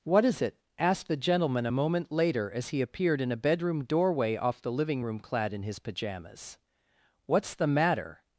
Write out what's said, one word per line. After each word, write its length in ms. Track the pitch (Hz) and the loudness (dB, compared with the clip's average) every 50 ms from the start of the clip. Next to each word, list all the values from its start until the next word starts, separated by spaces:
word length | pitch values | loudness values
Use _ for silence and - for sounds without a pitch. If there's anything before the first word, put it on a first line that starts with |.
| _ | _
"What 220 | 156 175 208 226 | 4 4 4 4
is 160 | 262 196 - | 4 2 0
it?" 180 | 127 104 _ _ _ _ _ - | -2 -4 _ _ _ _ _ 0
asked 320 | 160 175 190 - - - | 2 2 2 0 -2 -4
the 80 | 160 | -4
gentleman 500 | 143 - 175 175 180 170 143 127 123 120 | -2 2 0 2 2 2 0 0 0 0
a 60 | 117 | 0
moment 420 | 117 135 147 160 170 175 156 - | 0 0 2 2 0 -2 -2 -2
later 380 | 151 160 165 170 143 120 104 98 | 0 0 2 2 2 0 -2 -2
as 180 | 98 123 - - | -4 -6 -6 -4
he 140 | - 139 | -2 -2
appeared 360 | 127 - - - 185 170 156 135 | -2 -2 -2 -2 0 2 2 2
in 140 | 131 123 | 0 -2
a 40 | 120 | -2
bedroom 480 | 113 113 147 165 170 170 175 165 151 131 | 0 2 2 2 2 0 -2 -2 -2 -2
doorway 520 | - 156 165 180 185 170 139 117 110 113 | 0 2 2 2 2 2 2 2 0 0
off 240 | 104 - 123 120 - | 0 0 -2 -2 -2
the 120 | - 127 | -6 -4
living 300 | 120 135 151 156 147 127 | -2 0 0 0 0 -2
room 200 | 120 117 110 107 | -2 -4 -6 -6
clad 320 | - - 127 117 107 107 107 | -6 -4 -2 -2 -2 -2 -4
in 100 | 101 98 | -6 -6
his 160 | 107 101 - | -6 -8 -8
pajamas. 800 | _ 117 95 - 117 104 95 92 80 101 104 - - - - _ _ _ _ _ _ _ _ _ _ _ _ _ _ | _ -10 -8 -6 -6 -6 -6 -8 -12 -14 -18 -16 -16 -18 -18 _ _ _ _ _ _ _ _ _ _ _ _ _ _
"What's 280 | - 143 202 - - - | 0 0 0 0 -2 -2
the 140 | - 170 147 | 0 2 2
matter? 560 | 143 143 160 175 160 107 80 82 78 _ _ _ _ | 4 4 4 4 2 0 -2 -10 -14 _ _ _ _